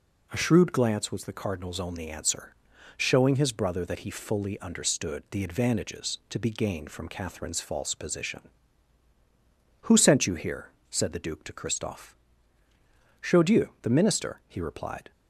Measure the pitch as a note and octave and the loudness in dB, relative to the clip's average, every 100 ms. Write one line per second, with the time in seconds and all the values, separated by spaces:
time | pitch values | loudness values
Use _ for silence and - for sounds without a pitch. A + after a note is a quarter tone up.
0 | _ _ _ - - E3 F3 C3+ A#2 G#2+ | _ _ _ -6 6 8 8 4 0 0
1 | - G2 - - G#2+ F#2 F2+ F2 F2+ E2+ | -4 -8 -10 -8 -6 -6 -6 -6 -6 -6
2 | D#2 D#2 - - - _ _ _ - - | -8 -4 -4 -4 -10 _ _ _ -20 -4
3 | - C3+ C3 C3+ C#3+ A2+ G2 F2+ E2+ F2 | 4 6 6 4 0 0 -2 -2 -4 -6
4 | G#2 - - G#2 G2+ G#2 F2+ D#2 - - | -8 -10 -4 -4 -4 -8 -10 -6 -4 -4
5 | E2 C#2+ - G2+ F#2 F2 A#2+ A2 - - | -6 -8 -6 -6 -4 0 0 0 -4 -8
6 | - - _ A#2 A2+ A2 G#2+ E2 D2+ - | -10 -10 _ -4 -4 0 -2 -2 -10 -12
7 | E2 - F#2+ - D2+ E2+ - D2+ C2+ - | -12 -8 -8 -8 -8 -8 -6 -6 -4 -8
8 | D#2 - C#2 - - _ _ _ _ _ | -8 -6 -8 -10 -16 _ _ _ _ _
9 | _ _ _ _ _ _ _ _ - A3+ | _ _ _ _ _ _ _ _ 4 8
10 | - C3+ - F2 F2 C#2 - _ _ - | 8 6 4 -2 -4 -6 -12 _ _ -4
11 | F#2+ - E2 D2+ - - D#2 - - - | -4 -4 -8 -8 -12 -12 -8 -6 -6 -10
12 | - _ _ _ _ _ _ _ _ _ | -20 _ _ _ _ _ _ _ _ _
13 | _ _ - F3 E3+ A3+ - _ A2+ B2+ | _ _ 4 4 6 4 2 _ 2 4
14 | F#3 - B1+ - _ - D#2+ - - - | 4 2 -6 -12 _ -6 -6 -8 -10 -10
15 | - _ | -14 _